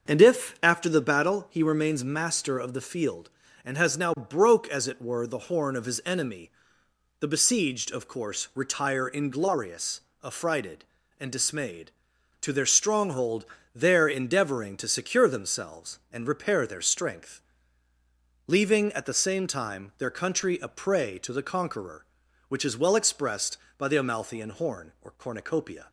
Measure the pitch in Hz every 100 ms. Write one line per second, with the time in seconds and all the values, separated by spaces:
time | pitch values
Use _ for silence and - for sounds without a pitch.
0 | - 151 226 254 - - 170 170 175 156
1 | 131 143 165 202 190 165 156 156 156 151
2 | 127 151 165 - - 127 123 127 - 180
3 | 143 85 85 _ _ - 123 139 170 143
4 | 175 151 107 151 220 226 - 143 127 127
5 | 117 120 117 123 - 175 139 131 117 120
6 | - 185 131 92 82 _ _ _ _ _
7 | _ _ 147 151 - 240 151 123 - 127
8 | - 131 107 98 - 131 135 - 139 135
9 | 131 143 143 131 190 165 95 85 - -
10 | _ _ 131 - 170 151 98 76 - _
11 | _ _ 135 127 - 151 123 85 80 _
12 | _ _ _ _ - 139 127 - 208 214
13 | 196 131 120 113 - - _ 117 165 180
14 | 151 135 123 180 175 127 104 98 113 -
15 | - 240 220 123 98 - 85 80 - -
16 | _ 120 117 147 - 190 117 92 - -
17 | 165 85 - - _ _ _ _ _ _
18 | _ _ _ _ - 180 202 214 208 143
19 | 135 - 190 190 185 139 110 98 98 _
20 | 131 - 180 180 190 175 131 - - 190
21 | 117 92 - 127 135 185 170 113 90 76
22 | _ _ _ _ _ 135 143 113 170 214
23 | - - 135 104 - - _ _ 139 147
24 | 127 113 104 117 110 104 160 95 82 _
25 | - _ 127 110 - 160 - 80 -